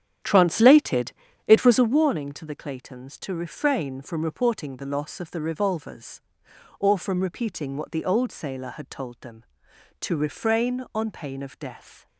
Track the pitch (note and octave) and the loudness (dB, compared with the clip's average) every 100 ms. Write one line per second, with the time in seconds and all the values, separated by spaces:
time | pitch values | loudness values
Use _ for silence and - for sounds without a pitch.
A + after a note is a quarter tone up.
0 | _ _ - G3 F3+ - A#3 D4+ - B2 | _ _ 2 4 4 6 8 8 6 -2
1 | B2 _ _ _ - A3 B3+ A#3 A#3 C#4+ | -2 _ _ _ 6 8 8 6 4 4
2 | D#4 F3+ C#3+ - D3+ D3 D3+ C3 - B2+ | 2 0 -6 -10 -10 -10 -8 -10 -12 -14
3 | C3 - - E3+ E3+ - D4 B3+ C#3 C3 | -14 -12 -6 -6 -6 -2 0 0 -2 -6
4 | - D#3+ D#3+ - B3 A#3 C#3+ C3 C#3 C#3+ | -6 -4 -4 0 -2 -2 -8 -8 -4 -4
5 | D3 - E3+ E3+ D#3 D#3 G3+ F3 - A#2+ | -6 -10 -8 -6 -6 -2 -2 -2 -8 -14
6 | - - _ _ _ - - - G3+ G3+ | -18 -20 _ _ _ -20 -20 0 2 2
7 | - F3+ F#3 - A3+ - C#3 C#3 - E3 | 0 -2 -2 -2 -6 -4 -6 -6 -4 -4
8 | - G#3 B3+ - D3 C3 B2+ A#2 D3 - | 0 0 0 -6 -8 -6 -10 -10 -12 -10
9 | B2+ A#2+ B2 A2+ _ _ _ - _ _ | -10 -10 -16 -16 _ _ _ -20 _ _
10 | - D#3 D3 - A3 A3+ B3 B3 B3+ G#3+ | -4 -2 -2 -2 0 2 0 -4 -6 -4
11 | A3+ - C#3+ C3+ C#3 - C3+ A#2 - - | -4 -6 -10 -8 -10 -10 -12 -12 -20 -20
12 | _ | _